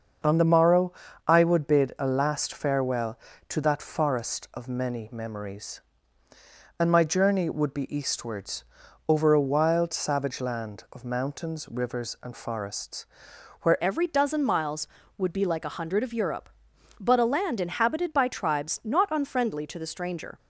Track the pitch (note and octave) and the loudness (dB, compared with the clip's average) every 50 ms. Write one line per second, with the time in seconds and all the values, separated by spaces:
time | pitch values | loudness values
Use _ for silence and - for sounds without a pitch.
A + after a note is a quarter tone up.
0 | _ _ _ _ - D3+ D#3 E3 E3 E3 E3 E3 E3 E3+ F3 F3+ F#3 F3 - - | _ _ _ _ 2 2 4 4 4 6 6 6 8 8 6 6 4 0 -6 -16
1 | - - - - _ - E3 E3+ E3+ E3+ F3 E3 C#3+ - D3+ C#3+ C#3 B2+ - - | -20 -20 -20 -6 _ 4 6 6 6 6 4 2 4 4 4 4 4 2 -2 -4
2 | C#3 C3+ C3 C3+ C#3 D3+ D3+ - - - - - - C#3+ C#3 C#3 C3 B2+ B2+ A#2+ | -2 0 0 2 0 0 -2 -4 -6 -8 -8 -4 -2 0 0 2 0 0 0 -2
3 | A#2 A2 A2+ _ - - - - _ _ - D#3 C3+ D3+ D3 - - - - - | -2 -4 -6 _ -18 -20 -20 -20 _ _ -4 0 2 2 0 0 -4 -10 -2 0
4 | D#3 D3 C3+ A#2+ A#2 - - - - _ - B2 A#2 B2+ B2 B2 B2+ B2+ B2 A#2 | 0 0 0 -2 -2 -6 -10 -10 -12 _ -12 -12 -8 -6 -4 -2 -2 -2 -4 -6
5 | G#2+ G#2+ A#2+ A2+ A2+ A2+ G#2+ G#2 G#2 G2+ G2 G2+ - - - - _ _ _ _ | -8 -10 -8 -8 -8 -6 -6 -6 -8 -8 -8 -10 -12 -14 -14 -16 _ _ _ _
6 | _ _ _ _ _ _ - - - - - - - - _ _ E3+ E3+ E3+ E3+ | _ _ _ _ _ _ -20 -20 -20 -20 -20 -20 -20 -20 _ _ 0 4 4 4
7 | E3 D#3 - F#3 F#3+ G3+ G3+ F#3+ F3 D#3+ - D3+ D3+ C#3 C3+ C#3+ C3+ - - D3 | 4 4 2 2 2 2 2 0 -2 -2 -2 -2 -2 -2 -2 -6 -6 -4 -6 -6
8 | C3 - - - - A#2 A2 G2+ G2 - - - - _ _ - - - - _ | -6 -6 -8 -8 -6 -8 -8 -8 -8 -10 -12 -12 -12 _ _ -20 -20 -20 -20 _
9 | _ - D#3 D3+ D#3 D#3 D3+ D3+ C#3+ C3 C#3 D3+ D#3 D#3+ E3 E3+ E3+ E3+ - - | _ 0 0 4 6 6 6 6 4 2 2 2 2 4 2 2 0 -2 -4 -6
10 | - - C#3+ C#3 C3 C3+ - - B2+ B2+ A#2+ A#2 A2+ G#2+ G2+ - - _ - A#2+ | -2 -2 -2 0 -2 -4 -4 -4 -4 -4 -4 -4 -6 -8 -10 -14 -18 _ -18 -12
11 | A#2+ B2 B2 B2 C3 C#3+ C#3+ - - D#3+ E3 D3+ - - A#2 A#2+ B2 A#2 - B2 | -6 -4 -2 -2 -2 -4 -4 -6 -8 -6 -6 -8 -10 -8 -4 -4 -4 -2 -4 -6
12 | A#2+ - - _ - B2 A2+ - - A#2+ A#2 A2 G2+ G2+ - - - _ - - | -6 -6 -10 _ -14 -14 -14 -10 -8 -6 -4 -4 -4 -6 -8 -10 -12 _ -14 -16
13 | - _ _ - - - - - - - - _ - E3 E3 - - F#3 G#3 C#4+ | -16 _ _ -20 -20 -20 -20 -20 -20 -20 -20 _ 2 2 2 4 2 -2 0 0
14 | F4+ E4 - C#4 C#4+ C4+ D#4 D4+ C#4+ A#3 F#3+ E3 D#3 D3 D3+ D#3 - _ _ - | -4 0 2 2 2 2 0 0 0 2 0 0 0 -2 -4 -6 -8 _ _ -20
15 | _ _ _ - F#3+ F3+ E3 F#3+ G3 F3+ E3 D#3+ D#3+ D3 - - E3 D#3+ F3+ G#3 | _ _ _ -2 -2 -2 0 0 0 0 0 -2 -2 -8 -6 -6 -6 -2 0 -2
16 | B3 A#3 A#3 A3+ G3+ E3 C3 - - - _ _ _ _ _ _ _ _ _ - | -2 -2 -2 -2 -2 -2 -2 -6 -8 -14 _ _ _ _ _ _ _ _ _ -4
17 | G3 G#3 B3+ A#3+ A#3 A#3 C4 E4 G#4 F4+ B3 G3 F3+ E3+ - - A3+ A#3 B3 D4+ | 2 4 4 4 4 2 2 0 0 -2 -2 -2 -4 -4 0 0 0 0 2 -2
18 | F4 E4+ - C#4+ B3+ B3+ - - - E3 D3+ D3 D3 D#3 - - - G#3 B3 E4+ | -4 0 2 0 0 0 -2 -4 -2 0 0 0 -2 -6 -8 -8 -4 0 2 2
19 | G4+ - D#4 D4+ C#4+ - - B3+ B3 A3 D3+ D3+ D3+ - - E3+ D#3+ E3 - - | 2 2 0 -4 -4 -2 -2 -2 -2 0 -2 -4 -8 -8 -8 -10 -8 -8 -8 -6
20 | F3+ F3+ F3+ D#3+ - - - _ _ | -6 -6 -6 -6 -8 -12 -14 _ _